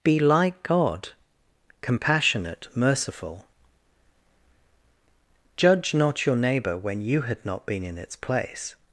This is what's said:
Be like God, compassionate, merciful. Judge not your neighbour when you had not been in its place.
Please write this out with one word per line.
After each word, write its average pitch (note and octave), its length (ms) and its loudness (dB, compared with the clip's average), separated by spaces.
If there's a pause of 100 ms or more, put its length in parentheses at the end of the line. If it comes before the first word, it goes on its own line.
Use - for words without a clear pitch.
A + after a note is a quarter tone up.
Be D#3 160 4
like D#3+ 440 4
God, C3+ 460 0 (720)
compassionate, A#2+ 920 -2
merciful. A#2+ 720 -2 (2000)
Judge F3+ 360 4
not D3 320 2
your C3 120 2
neighbour A#2+ 400 0
when G2+ 240 -4
you C3 220 0
had A#2+ 220 -6
not G2 220 -6
been G2 160 -4
in F2 160 -8
its - 160 -14
place. - 600 -6 (160)